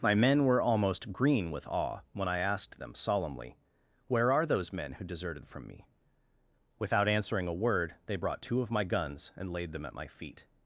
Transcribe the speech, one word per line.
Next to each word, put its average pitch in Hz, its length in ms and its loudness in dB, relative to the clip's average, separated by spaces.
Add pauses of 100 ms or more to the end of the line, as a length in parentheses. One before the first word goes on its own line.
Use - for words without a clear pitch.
My 104 140 4
men 135 300 6
were 127 160 4
almost 104 520 2
green 120 380 2
with 69 160 -6
awe 71 340 -2 (120)
when 98 140 -2
I 90 120 0
asked 98 400 -2
them, 60 160 -12
solemnly, 73 600 -2 (520)
"Where 120 240 2
are 156 160 2
those 101 260 0
men 76 200 -6
who - 120 -8
deserted 85 420 -6
from 62 200 -12
me?" - 200 -18 (920)
Without 101 280 2
answering 104 400 2
a 85 60 -2
word 92 400 0 (140)
they 104 80 -2
brought 87 260 -2
two 123 200 0
of 113 100 -4
my 110 120 2
guns 82 520 -2
and 92 160 -6
laid 85 220 -4
them 76 120 -6
at 65 80 -10
my 76 140 -10
feet. - 400 -14 (180)